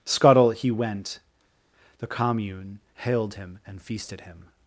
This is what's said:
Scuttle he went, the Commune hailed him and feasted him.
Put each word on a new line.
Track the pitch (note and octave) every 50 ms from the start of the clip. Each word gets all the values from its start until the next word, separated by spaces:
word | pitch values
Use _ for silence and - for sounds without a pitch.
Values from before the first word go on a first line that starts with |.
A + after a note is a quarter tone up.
| _
Scuttle | - - - - C#3+ C3 B2+ B2 A#2
he | A2+ - - B2+
went, | A2+ G#2+ A#2 A2 G#2 G2 F#2 - - - _ _ _ _ _ _ _ _ _ _ _ _ _ _ _ _
the | A#2
Commune | - - - A#2+ B2 A#2 A2+ G#2 G2 F#2+ F#2+ F#2+ G2 G2+ G2+ _ _ _
hailed | - - A#2+ B2 A#2 A2 G2+
him | G2 G2 G2 F2+ F2+ G#2 _
and | - G2 F#2
feasted | - - A2+ G#2 - - G2 F2+
him. | - F2+ E2+ E2+ E2+ E2 _ _ _